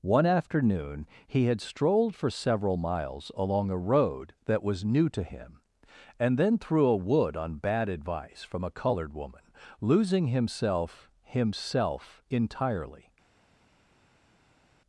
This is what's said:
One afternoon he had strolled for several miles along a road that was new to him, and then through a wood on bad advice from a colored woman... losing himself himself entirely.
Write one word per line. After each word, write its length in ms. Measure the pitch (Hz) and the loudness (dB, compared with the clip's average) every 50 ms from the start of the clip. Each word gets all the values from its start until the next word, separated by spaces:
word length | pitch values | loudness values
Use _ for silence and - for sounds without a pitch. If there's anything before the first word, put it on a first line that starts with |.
One 240 | - 92 104 269 233 | 2 4 4 4 4
afternoon 800 | 175 185 175 - - - 156 131 110 98 82 73 71 73 73 76 _ - - _ | 4 2 2 0 0 0 2 4 4 2 2 -2 -6 -8 -8 -10 _ -16 -20 _
he 180 | - - 135 123 | -2 0 2 2
had 160 | 120 120 101 | 2 2 0
strolled 540 | - - - - 143 160 196 220 233 226 190 | -4 -12 -4 0 0 2 4 2 2 0 -2
for 160 | - - 127 | -2 -4 -4
several 440 | - - - 131 117 101 101 98 92 | -4 -2 0 0 0 2 2 0 0
miles 560 | 90 82 85 90 85 73 65 67 73 - - - | 0 0 0 -2 -2 -2 -4 -6 -10 -12 -12 -4
along 320 | - 95 95 98 101 101 95 | -2 -2 0 0 0 0 0
a 80 | 95 | -2
road 560 | 92 90 98 127 147 135 92 67 65 - - _ _ _ | -2 0 2 2 2 2 2 -2 -6 -12 -16 _ _ _
that 180 | - 110 104 - | -2 -2 0 0
was 200 | 101 101 90 98 | -2 -2 -2 -2
new 260 | 104 120 147 170 156 | 0 2 2 2 2
to 120 | - 107 | 0 -4
him, 400 | 87 - - 62 58 - - - _ _ _ _ _ _ - - - - - _ | -6 -6 -10 -16 -16 -18 -20 -20 _ _ _ _ _ _ -20 -20 -20 -20 -4 _
and 200 | 120 123 127 123 | 2 2 4 4
then 180 | 170 208 233 | 4 4 2
through 300 | 208 - - 160 156 147 | 2 0 2 4 4 6
a 80 | 127 113 | 6 4
wood 420 | 98 90 95 135 156 117 78 78 | 2 2 2 2 2 2 0 -2
on 200 | 82 80 82 80 | -4 -4 -4 -6
bad 300 | 73 - 101 107 113 113 | -4 -2 -2 0 0 0
advice 560 | 101 92 80 73 87 87 78 - - - - - | -2 -4 -4 -4 -4 -6 -6 -6 -12 -18 -20 -16
from 200 | - - 90 90 | -10 -8 -6 -6
a 80 | 87 | -6
colored 420 | _ - - 127 120 90 80 76 73 | _ -4 -2 -2 -2 -2 -4 -6 -8
woman... 280 | 76 71 69 - - _ _ _ - - - - _ | -10 -10 -12 -14 -20 _ _ _ -20 -20 -20 -12 _
losing 480 | 104 110 147 208 220 185 190 190 170 | 2 4 4 4 4 2 2 0 2
himself 840 | 123 120 131 120 110 - - 117 107 92 87 85 85 - - - _ _ _ _ | 2 0 0 0 -2 -2 -2 -2 0 0 0 -2 -4 -8 -20 -20 _ _ _ _
himself 1000 | - - 127 120 110 98 - - - - 131 110 85 69 67 - - - - _ _ | -6 -2 0 0 0 -2 -4 -8 -4 -2 0 0 0 -2 -6 -10 -18 -20 -20 _ _
entirely. 840 | 131 120 117 107 - - 135 131 110 87 73 60 73 - _ _ _ _ _ _ _ _ _ _ _ _ _ _ _ _ _ _ _ _ _ _ _ _ _ _ _ _ _ _ _ _ _ _ _ _ _ | 0 0 0 -2 -2 -4 -2 -2 -2 -4 -6 -8 -12 -20 _ _ _ _ _ _ _ _ _ _ _ _ _ _ _ _ _ _ _ _ _ _ _ _ _ _ _ _ _ _ _ _ _ _ _ _ _